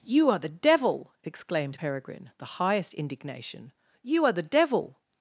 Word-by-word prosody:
"You 290 +4 +4
are - - 0
the 160 - -7
devil!" 265 - +2
exclaimed 145 -5 -5
Peregrine, 140 -2 -8
the - - -15
highest 190 0 -1
indignation, 135 -4 -10 0.3
"you 310 +4 +1
are 245 - +4
the 175 - -3
devil! 305 - +1
170 Hz, 150 wpm, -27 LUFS, -, 0.3 s, You